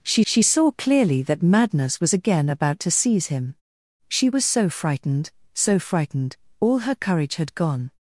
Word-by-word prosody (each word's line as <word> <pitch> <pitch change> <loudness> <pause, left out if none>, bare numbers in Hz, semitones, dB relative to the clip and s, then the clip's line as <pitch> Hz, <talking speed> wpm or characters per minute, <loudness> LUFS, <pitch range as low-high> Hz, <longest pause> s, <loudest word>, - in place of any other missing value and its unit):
She 225 - +3
she 225 +2 +3
saw 315 +8 +5
clearly 255 - +1
that 150 +5 -3
madness 175 - +2
was 170 +1 +2
again 180 -7 +1
about 145 0 -2
to 175 - -3
seize 200 -1 +2
him. 135 -3 -6 0.5
She 260 - +1
was 265 -1 0
so 225 -7 +2
frightened, 145 -1 -4 0.2
so 200 -3 +2
frightened, 145 -6 -4 0.2
all 240 +4 +2
her 265 +3 -3
courage 165 - -2
had 160 -4 -6
gone. 140 -8 -3
170 Hz, 170 wpm, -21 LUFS, 145-220 Hz, 0.5 s, saw